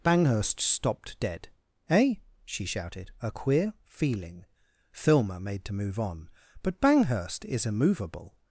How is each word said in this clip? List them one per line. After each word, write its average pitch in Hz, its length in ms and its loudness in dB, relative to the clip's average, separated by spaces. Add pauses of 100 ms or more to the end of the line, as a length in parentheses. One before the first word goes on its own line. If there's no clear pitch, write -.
Banghurst 160 560 4
stopped - 600 -4
dead. 87 300 -6 (400)
"Eh?" 226 260 4 (300)
she - 200 -8
shouted. 90 460 -8 (100)
"A 92 100 -4
queer 160 440 0 (100)
feeling." 90 600 -6 (480)
Filmer 110 460 2
made 98 260 -6
to 98 80 -6
move 101 260 -4
on, 85 300 -6 (340)
but 185 160 -4
Banghurst 160 680 2
is 131 200 -4
immovable. 104 720 -2 (140)